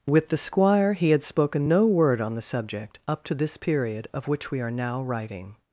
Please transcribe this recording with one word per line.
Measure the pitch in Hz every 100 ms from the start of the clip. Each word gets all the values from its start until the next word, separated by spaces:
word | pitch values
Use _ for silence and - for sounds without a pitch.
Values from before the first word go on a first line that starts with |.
| -
With | 156 156
the | 156
squire | - - 196 202 196
he | 196 165
had | 151
spoken | - - 147 147 143
no | 175 220
word | 180 151 120
on | 110
the | 113
subject | - 127 107 104 107 - -
up | -
to | -
this | 135 151 -
period | - 147 117 107 113
of | 143 143
which | 147 -
we | 135
are | 117
now | 120 123 123
writing. | 131 117 110 95 95 104 _